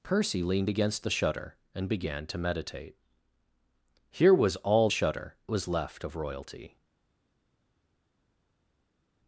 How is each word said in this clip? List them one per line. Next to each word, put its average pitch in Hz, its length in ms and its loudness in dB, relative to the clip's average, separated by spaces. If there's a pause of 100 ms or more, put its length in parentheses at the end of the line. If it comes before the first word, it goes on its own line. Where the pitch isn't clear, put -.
Percy 196 380 0
leaned 95 280 2
against 104 340 0
the 110 80 -2
shutter, - 460 -2 (180)
and 95 120 -4
began 82 400 -4
to - 100 -8
meditate. 82 600 -4 (1120)
Here 185 240 6
was 113 240 4
all 110 340 4
shutter - 460 -2 (140)
was 101 180 -2
left 80 340 -4
of 76 120 -8
Royalty. - 640 -10 (2500)